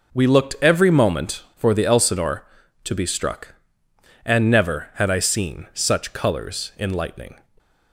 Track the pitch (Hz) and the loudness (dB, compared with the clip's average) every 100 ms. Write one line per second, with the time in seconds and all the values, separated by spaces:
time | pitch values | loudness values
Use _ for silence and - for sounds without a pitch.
0 | _ 127 127 135 135 - 151 170 190 156 | _ 0 4 4 2 0 2 4 4 4
1 | 107 80 80 - _ _ 117 107 92 120 | 4 0 -6 -10 _ _ 0 2 4 2
2 | - 90 80 71 _ _ _ _ - 95 | 2 -2 -4 -6 _ _ _ _ -8 -6
3 | 87 - 67 - - _ _ _ _ _ | -4 -4 -6 -8 -18 _ _ _ _ _
4 | _ _ - 117 113 117 87 73 - - | _ _ -2 2 4 4 2 -4 -10 -4
5 | 101 92 - - 90 - - - - 98 | -2 0 -2 -4 -6 -8 -16 -8 -2 -2
6 | - - 110 71 50 - - - 101 90 | -4 -4 -4 -4 -8 -12 -12 -8 -6 -4
7 | 82 - 58 - _ _ _ _ _ | -6 -10 -18 -20 _ _ _ _ _